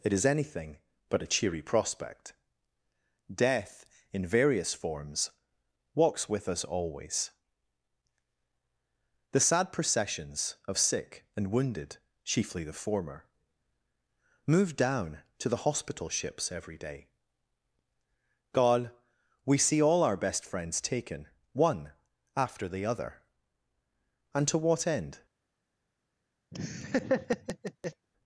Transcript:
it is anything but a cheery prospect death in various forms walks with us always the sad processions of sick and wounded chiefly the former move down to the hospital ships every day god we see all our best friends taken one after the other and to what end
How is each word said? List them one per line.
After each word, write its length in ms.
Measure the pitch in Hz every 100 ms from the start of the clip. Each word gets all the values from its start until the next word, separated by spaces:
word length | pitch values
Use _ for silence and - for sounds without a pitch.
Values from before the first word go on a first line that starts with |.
it 100 | 104
is 120 | 98
anything 540 | 131 151 143 - 78 76 _ _ _
but 120 | 98
a 60 | -
cheery 360 | - 104 82
prospect 720 | - 113 104 - 62 - - _ _ _ _ _ _ _ _ _ -
death 500 | 95 123 127 95 - - - _
in 140 | 98 87
various 480 | 117 143 113 82
forms 580 | - 85 73 73 76 - _ _ _ _ _ _
walks 360 | 143 165 - -
with 180 | 104 -
us 160 | 87
always 680 | - 90 85 69 78 - - _ _ _ _ _ _ _ _ _ _ _ _ _ _ _ _ _ _ _ _
the 80 | -
sad 320 | - 170 185
processions 840 | - 160 117 101 - 73 73 - - -
of 100 | 95
sick 480 | - 113 - - _ -
and 160 | 95
wounded 460 | 117 135 92 69 - _ _
chiefly 400 | - - 107 90
the 80 | 76
former 540 | - - 104 80 69 _ _ _ _ _ _ _ _ _ _ _ _ -
move 300 | 165 196 143
down 440 | 127 135 82 73 _ _
to 120 | 123
the 140 | 113 151
hospital 400 | 147 - - 80
ships 420 | - - - -
every 280 | 87 - 80
day 320 | 78 71 - _ _ _ _ _ _ _ _ _ _ _ _ _ _
god 400 | - 120 123 117 - _ _ _ _
we 140 | - 139
see 240 | - 156
all 200 | 151 175
our 140 | 147 92
best 300 | 98 - -
friends 340 | 95 85 -
taken 480 | - 123 - 73 73 _ _
one 400 | 123 165 95 73 _ _ _ _ -
after 320 | 131 - 95
the 180 | 95 104
other 360 | 117 58 - _ _ _ _ _ _ _ _ _ _ _
and 140 | 143 147
to 100 | 160
what 300 | 160 160 175
end 320 | 139 78 - _ _ _ _ _ _ _ _ _ _ _ _ _ - - - - 269 - 262 - 233 - 180 190 _ 170 - _ _